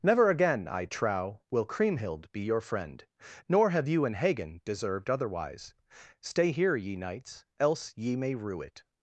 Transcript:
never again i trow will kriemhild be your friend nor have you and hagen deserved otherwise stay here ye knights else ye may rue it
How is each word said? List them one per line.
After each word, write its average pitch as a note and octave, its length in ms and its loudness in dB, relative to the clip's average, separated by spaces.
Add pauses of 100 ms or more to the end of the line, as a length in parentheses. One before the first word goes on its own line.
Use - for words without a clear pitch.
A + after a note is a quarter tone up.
never A3+ 260 6
again D3+ 380 2
i F2+ 180 -4
trow G2+ 560 -2 (100)
will A#2 140 2
kriemhild A2 640 -2
be G#2 100 -8
your A2 200 0
friend E2 440 -6 (440)
nor G3+ 220 6
have D3+ 180 0
you D#3+ 160 2
and A2+ 100 0
hagen F#2+ 480 -2
deserved G2 460 -4
otherwise F#2 680 -4 (460)
stay F3 320 2
here E3 240 2
ye G2 180 -4
knights F#2 500 -10 (140)
else D3+ 380 2
ye A#2+ 180 -2
may C3 200 -2
rue G2+ 260 -6
it - 220 -14 (200)